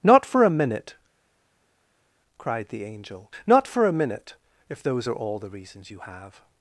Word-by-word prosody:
"Not 250 +7 +8
for 255 -2 +4
a 215 - +7
minute!" 150 - -3 1.4
cried 115 -3 -6
the 115 -3 -10
Angel. 105 -2 -15
"Not 260 +4 +6
for 240 -3 +1
a 195 - +2
minute, 155 -5 -4 0.3
if - - -13
those 125 -4 -3
are 115 - -2
all 105 -1 -7
the 105 -1 -14
reasons 95 0 -18
you 100 - -18
have. 95 +1 -19
115 Hz, 175 wpm, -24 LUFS, 100-160 Hz, 1.4 s, Not